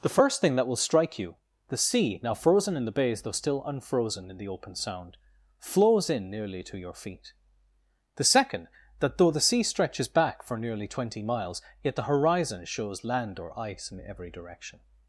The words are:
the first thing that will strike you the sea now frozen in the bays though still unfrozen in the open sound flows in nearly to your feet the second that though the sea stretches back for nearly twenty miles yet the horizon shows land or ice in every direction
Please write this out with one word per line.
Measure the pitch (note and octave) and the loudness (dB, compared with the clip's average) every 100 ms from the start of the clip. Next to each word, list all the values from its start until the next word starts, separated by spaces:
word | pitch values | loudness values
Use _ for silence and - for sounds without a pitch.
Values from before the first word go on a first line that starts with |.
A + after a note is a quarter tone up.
the | - | 4
first | - C#4 - | 6 4 6
thing | E3+ | 2
that | B2+ B2 | 4 0
will | A#2+ | 0
strike | - D#3+ E3 - | 4 4 4 -4
you | F2+ - _ _ _ | -8 -8 _ _ _
the | - | -2
sea | - B3 D3+ F#2 | 2 2 2 0
now | A#2 | -4
frozen | A2 E3 G3 G3 | 2 4 4 2
in | D#3+ | -2
the | A2+ | -2
bays | B2 B2+ G#2+ | 0 0 0
though | A2 | -4
still | - D3+ C#3 | -4 -2 -2
unfrozen | D3 C#3 - B2+ A2+ G2+ F#2 | -2 -8 -2 0 0 -4 -10
in | F#2+ | -10
the | G2+ | -8
open | F#2 G2+ | -8 -10
sound | F#2+ - F#2 F2+ - _ _ _ _ | -8 -6 -8 -12 -20 _ _ _ _
flows | - F3+ G#3+ A3 - | -2 4 6 4 2
in | C3+ F#2+ | -2 -4
nearly | G#2 G2+ F#2+ | -6 -6 -8
to | - G2 | -8 -10
your | F2+ | -10
feet | - G#2 F#2 - _ _ _ _ _ _ _ _ | -10 -12 -12 -18 _ _ _ _ _ _ _ _
the | - | 0
second | - - C4+ F2+ E2 - _ - | 4 4 2 -6 -10 -20 _ -2
that | C#3+ - | -2 6
though | F3 | 4
the | D3+ | 6
sea | - A#3+ | 2 2
stretches | G#3+ - D#3+ - A#2+ | 0 2 0 0 2
back | E3 D#3 - | 2 2 -2
for | - A2+ | -8 -4
nearly | A#2 A2 G#2 | -4 -4 -4
twenty | - A#2 A2+ | -4 -6 -6
miles | G#2 G#2 F2+ F2 - - | -2 -2 -2 -8 -12 -4
yet | C#3+ - | -4 -2
the | |
horizon | B2 C#3+ D#3 F3 D3+ F#2+ F2 | 0 4 4 2 0 -6 -8
shows | - G#2+ F#2+ | -6 -4 -4
land | A2 B2 A2+ F#2 | -2 -2 -2 -8
or | E2+ A2+ | -10 -8
ice | A2 F#2+ - | -8 -8 -12
in | F#2+ | -12
every | G2 F#2 F2 | -12 -12 -12
direction | F2+ F2 F2 - E2+ _ _ | -12 -14 -14 -16 -18 _ _